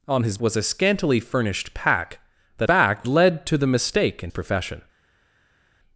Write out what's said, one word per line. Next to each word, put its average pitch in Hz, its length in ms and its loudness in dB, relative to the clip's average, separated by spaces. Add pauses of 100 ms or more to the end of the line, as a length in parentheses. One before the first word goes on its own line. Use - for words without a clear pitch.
On 131 160 0
his 104 160 -2
was 113 160 0
a 107 80 0
scantily 185 560 0
furnished 110 540 -4
pack, 98 440 -2 (400)
that 110 120 2
back 113 420 2
led 165 400 2
to 156 100 0
the 139 100 0
mistake 131 580 -2
in 87 80 -10
profession. 90 540 -6 (1120)